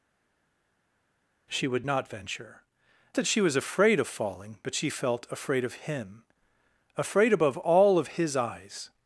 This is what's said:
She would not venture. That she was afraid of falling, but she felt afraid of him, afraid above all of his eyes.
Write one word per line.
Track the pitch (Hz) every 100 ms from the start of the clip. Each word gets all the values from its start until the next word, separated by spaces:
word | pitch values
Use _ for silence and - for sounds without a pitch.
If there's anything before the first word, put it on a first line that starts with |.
| _ _ _ _ _ _ _ _ _ _ _ _ _ _ _
She | - 143
would | 123 127
not | 135 -
venture. | 107 101 - 110 - _ _ _ _ _
That | - 196
she | 226
was | 185
afraid | 135 - - 214 190
of | 123
falling, | - 107 90 104 110
but | 135
she | - 151
felt | - 131 117 -
afraid | 127 - 131
of | 123
him, | - - 143 98 104 _ _ _ _ _ _ _ -
afraid | 139 196 233
above | 196 151 127
all | 170 175 202 180
of | 139
his | - 165
eyes. | 135 117 92 98 - - _